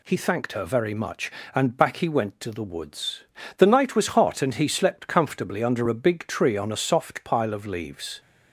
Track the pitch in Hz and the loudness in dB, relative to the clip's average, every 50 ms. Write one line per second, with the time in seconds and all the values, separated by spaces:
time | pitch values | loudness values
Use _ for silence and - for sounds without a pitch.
0 | _ - 185 - - - 180 165 - - - 107 92 85 131 123 110 107 104 107 | _ 0 -2 0 2 0 0 0 -2 -4 -4 -6 -2 2 2 2 2 2 -2 -2
1 | 107 - - - - - - - - - - 135 135 127 117 - 156 135 - - | -4 -4 -4 -8 -10 -10 -10 -14 -16 -2 2 2 2 2 6 4 4 4 4 -2
2 | 175 165 151 139 104 101 - _ - 120 107 110 110 98 87 82 78 73 - - | -2 2 2 2 2 0 -4 _ -10 -8 -6 -6 -6 -6 -6 -8 -8 -8 -10 -8
3 | - - - - - _ _ - - - - - 185 196 226 269 277 254 - 226 | -8 -8 -8 -10 -18 _ _ -14 -14 -14 -2 0 4 4 4 4 2 2 0 -2
4 | 196 - - 233 202 - - - 143 135 117 - 151 139 - - 196 180 - _ | -2 2 4 4 4 4 2 -2 -2 -2 0 0 -2 0 0 0 0 0 0 _
5 | - - - 180 156 - - - 113 90 98 101 113 120 123 117 120 117 113 113 | -10 0 2 2 2 2 -2 -8 -8 -6 -4 -2 0 0 2 2 2 0 0 2
6 | 131 180 175 165 - - - - 185 135 104 101 101 107 107 - - - 175 160 | 2 2 2 2 -6 -8 0 2 2 2 4 2 -2 -2 -4 -4 0 2 2 2
7 | - - - - _ - 135 117 113 110 107 101 101 101 95 87 82 71 71 - | 2 -2 -14 -14 _ 0 0 0 0 0 -2 -6 -6 -4 -4 -4 -4 -8 -10 -12
8 | - - - - _ _ _ _ _ _ | -10 -12 -12 -12 _ _ _ _ _ _